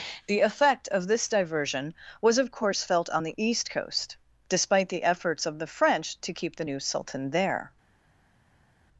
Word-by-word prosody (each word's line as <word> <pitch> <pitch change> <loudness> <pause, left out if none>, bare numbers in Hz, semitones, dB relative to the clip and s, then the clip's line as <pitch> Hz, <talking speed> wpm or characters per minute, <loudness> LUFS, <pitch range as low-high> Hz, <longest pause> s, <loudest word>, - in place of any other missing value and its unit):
The 205 +1 +1
effect 255 +4 +4
of 195 -2 -1
this 225 +2 +2
diversion 155 -7 -1 0.3
was 230 +4 +5
of 270 -3 +2
course 205 -4 -1
felt 170 -2 +1
on 160 - 0
the 160 -1 -6
east 230 +2 0
coast, - - -3 0.3
despite 190 +1 +3
the 175 -3 -4
efforts 170 -3 +1
of 160 -2 -4
the 160 - -6
French 270 - +1
to 185 - -6
keep 165 -2 -6
the 160 -3 -6
new 135 -1 -5
sultan 135 0 -4
there. 175 +3 -1
180 Hz, 165 wpm, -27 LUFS, 160-215 Hz, 0.3 s, was